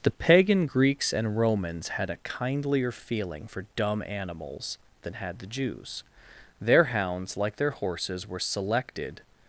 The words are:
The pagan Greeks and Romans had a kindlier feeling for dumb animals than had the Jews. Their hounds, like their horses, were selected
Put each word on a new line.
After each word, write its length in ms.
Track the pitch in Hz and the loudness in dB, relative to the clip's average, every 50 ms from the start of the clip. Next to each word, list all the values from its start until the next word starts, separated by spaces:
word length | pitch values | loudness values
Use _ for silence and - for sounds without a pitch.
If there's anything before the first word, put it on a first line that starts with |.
| - | 2
The 80 | 139 | 2
pagan 540 | - _ - - 165 185 190 196 202 190 170 | 0 _ 6 8 8 8 8 6 4 4 2
Greeks 480 | 139 - 127 135 135 139 139 - - | 2 4 4 4 4 4 2 -2 -2
and 260 | - - 113 110 104 | 0 0 0 0 2
Romans 520 | 110 113 113 110 101 92 85 85 85 87 - - | 2 2 4 2 2 0 -2 -4 -6 -6 -6 -4
had 120 | - 101 87 | -4 -4 -4
a 60 | 85 - _ | -6 -8 _
kindlier 680 | - - - 123 127 135 143 143 143 143 135 123 123 | -12 -8 -4 -4 -2 -2 -2 0 2 2 2 2 0
feeling 600 | 117 - - - 117 107 101 90 78 76 117 113 | -4 -8 -6 -4 -2 -2 -2 -4 -6 -10 -12 -10
for 180 | - 95 95 - _ | -10 -10 -10 -6 _
dumb 260 | - 107 104 107 107 | -2 0 0 0 -2
animals 760 | - - 101 101 95 90 85 80 78 69 69 - - - - _ - - _ _ | -4 -6 -6 -6 -6 -8 -8 -10 -10 -10 -10 -10 -10 -10 -12 _ -16 -20 _ _
than 100 | - 85 | -10 -10
had 260 | 104 110 98 90 87 - | -8 -6 -8 -8 -8 -10
the 80 | 95 | -12
Jews. 560 | 101 117 131 135 117 67 53 - - - - - _ _ - - - - - - - _ _ | -10 -6 -4 -4 -4 -4 -8 -12 -12 -14 -14 -14 _ _ -20 -20 -20 -20 -20 -20 -20 _ _
Their 240 | 110 113 127 160 165 | 4 6 6 6 6
hounds, 520 | 123 120 107 98 90 90 90 92 - - | 4 0 -2 0 0 -2 -4 -6 -6 -2
like 200 | 101 101 107 - | -2 -2 -2 0
their 140 | - 143 147 | -2 -2 -2
horses, 560 | 131 - 104 92 85 - - - 92 90 101 | -2 -2 -4 -4 -2 -4 -4 -6 -6 -6 -6
were 140 | 104 92 90 | -8 -6 -6
selected 800 | - - - 107 95 101 110 123 127 - _ - 73 67 76 - - _ _ _ _ | -4 -4 -4 -4 0 0 0 0 -2 -4 _ -6 -6 -6 -8 -14 -20 _ _ _ _